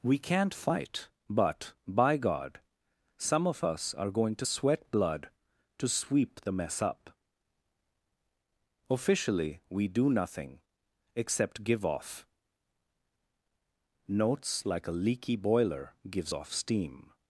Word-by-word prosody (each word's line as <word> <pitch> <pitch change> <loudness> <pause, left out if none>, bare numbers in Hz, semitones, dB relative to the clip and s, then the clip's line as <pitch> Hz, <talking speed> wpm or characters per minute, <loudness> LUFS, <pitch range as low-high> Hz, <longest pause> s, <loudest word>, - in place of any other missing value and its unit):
We 130 +3 +5
can't 185 +7 +2
fight, - - -2 0.2
but, - - +1
by 125 +10 +5
God! 75 - -2 0.6
some 155 +3 +2
of 175 -7 -1
us 80 -1 0
are 100 +1 -3
going 110 +2 +1
to 130 - -2
sweat 140 +4 +2
blood 80 -9 +1 0.5
to 130 - 0
sweep 135 +2 +2
the 100 - -3
mess 85 -4 -2
up. - - -3 1.8
Officially 110 - +1
we 100 +2 0
do 120 +9 +3
nothing 80 - -1 0.6
except 105 -1 0
give 115 -2 +2
off - - -4 1.8
Notes 105 +2 +1
like - - -2
a 85 - -3
leaky 120 +7 0
boiler 105 -9 +2 0.2
gives - - -3
off - - -6
steam. 95 - -2
110 Hz, 120 wpm, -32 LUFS, 90-130 Hz, 1.8 s, We